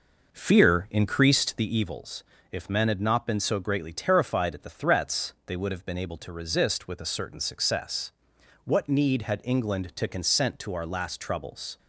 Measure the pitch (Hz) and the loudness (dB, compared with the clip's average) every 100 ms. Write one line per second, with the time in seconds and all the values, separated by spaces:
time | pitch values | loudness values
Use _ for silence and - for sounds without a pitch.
0 | _ _ _ - - 214 110 87 95 107 | _ _ _ -14 6 8 8 6 2 2
1 | 104 - 135 135 - - 107 113 90 69 | 2 6 6 6 0 -2 0 0 -2 -6
2 | - - _ _ _ 92 - 101 110 95 | -10 -16 _ _ _ -10 -2 2 2 2
3 | 107 113 - 107 - 104 92 101 80 85 | 2 0 0 -2 0 -2 0 -2 -4 -6
4 | - 185 - 101 87 - - - 156 123 | 2 2 4 0 0 -2 -16 -4 2 2
5 | 76 - - _ - 90 98 92 - 90 | 0 -6 -6 _ -8 -4 -4 -4 -6 -6
6 | 92 80 - 85 85 143 123 - - 90 | -6 -8 -10 -10 -4 0 0 -2 -6 -8
7 | 90 - 98 - - - - 104 - - | -6 -6 -8 -6 -10 -4 -2 -2 -4 -10
8 | - _ _ _ _ _ - - - 139 | -10 _ _ _ _ _ -2 0 2 2
9 | 143 131 110 104 123 127 107 98 90 - | 2 0 -2 -4 0 0 0 -2 -4 -4
10 | 110 95 85 - 131 - - 90 82 90 | -4 -2 -2 0 0 -2 -6 -6 -4 -4
11 | 90 - - 87 73 - - - | -6 -8 -6 -6 -6 -12 -14 -14